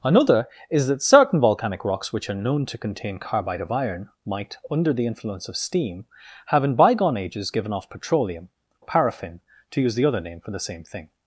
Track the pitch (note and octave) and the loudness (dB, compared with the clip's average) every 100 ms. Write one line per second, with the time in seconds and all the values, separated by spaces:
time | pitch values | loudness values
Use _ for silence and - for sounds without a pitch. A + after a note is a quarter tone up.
0 | C3 G3 C4+ A#2 A#2 - - D#3 C3 C#3 | 6 4 6 4 2 -14 -2 0 0 0
1 | - C#4 C#4 E3 A#2+ G#2 A2 F#2+ G#2 F#2+ | 8 8 8 4 4 2 -2 -4 -4 -4
2 | - G#2+ - G2+ A2 D3 C#3 A2+ G#2+ G2 | -4 -6 -4 -4 -2 -2 -4 -6 -6 -6
3 | G#2 F#2+ - G#2+ F#2+ F2+ F2 B2 B2+ F2+ | -8 -8 -4 -2 -2 -6 -4 -2 -2 -6
4 | G2 _ - G2+ G2+ - - D3+ E3 B2 | -10 _ -6 -6 -6 -14 -4 0 0 2
5 | A#2+ A2+ A2 F#2+ - - - F3+ B2 F2 | -2 -4 -8 -8 -10 -8 -4 -2 -2 -8
6 | - - - - - D3 C#3 B2+ F#3 A#3+ | -16 -20 -20 -20 -2 0 2 6 4 6
7 | F#3 A2 F#2 G#2+ G2 A2+ G#2 G2+ - G#2 | 0 0 -4 -6 -4 -4 -4 -6 -8 -16
8 | - D#3+ G#2+ E2 F2+ _ _ _ - E3 | -2 0 0 -6 -14 _ _ _ 0 2
9 | B2+ - F2 E2+ _ _ _ - B2+ A2 | 2 -2 -14 -14 _ _ _ 0 0 2
10 | C#3 A2+ E2+ E2+ - G2 - E2+ E2 G2 | 2 0 -6 -12 -10 -8 -8 -10 -12 -14
11 | D#2 _ | -14 _